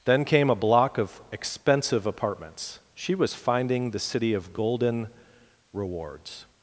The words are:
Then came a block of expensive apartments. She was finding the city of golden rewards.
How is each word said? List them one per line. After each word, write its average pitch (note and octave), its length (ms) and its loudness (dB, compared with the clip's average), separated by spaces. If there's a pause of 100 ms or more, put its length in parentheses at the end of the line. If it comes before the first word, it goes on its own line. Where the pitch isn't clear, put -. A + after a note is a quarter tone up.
Then C3+ 200 4
came C#3+ 240 4
a B2 60 6
block A2+ 420 4
of G#2 240 -4 (100)
expensive B2+ 760 0
apartments. F#2+ 720 -6 (160)
She - 180 -4
was F3 200 0
finding B2 580 0
the G2+ 80 -6
city A2+ 340 0
of F#2 220 -6
golden A#2 560 -2 (640)
rewards. E2+ 720 -8 (180)